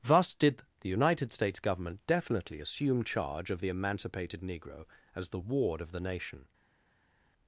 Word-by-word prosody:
Thus 165 +8 +7
did 145 -4 +4 0.2
the 100 - -5
United 140 - +3
States 95 -3 +1
government 90 -3 -2
definitely 170 +1 0
assume 130 -4 +1
charge 90 -3 -3
of 95 - -2
the 95 - -1
emancipated 95 -2 -3
Negro 90 -4 -9 0.3
as 95 -1 -6
the 95 - -5
ward 95 -4 0
of 85 -2 -9
the 90 -1 -6
nation. 90 -7 -6
95 Hz, 155 wpm, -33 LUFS, 90-130 Hz, 0.3 s, Thus